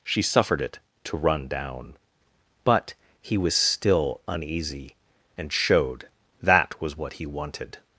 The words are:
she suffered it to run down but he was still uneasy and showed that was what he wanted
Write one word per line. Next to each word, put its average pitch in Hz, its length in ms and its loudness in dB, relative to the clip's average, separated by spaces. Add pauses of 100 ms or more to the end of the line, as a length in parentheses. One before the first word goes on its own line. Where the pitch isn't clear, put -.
she - 180 -2
suffered 98 400 2
it - 180 -8 (260)
to - 120 -6
run 76 300 0
down 65 480 -8 (680)
but - 300 2 (280)
he - 160 -2
was 87 180 2
still 80 720 2
uneasy 76 680 -6 (420)
and 78 140 -8
showed 71 560 2 (340)
that 90 380 4
was 76 160 -6
what 73 180 -8
he 80 120 -10
wanted 73 540 -10 (180)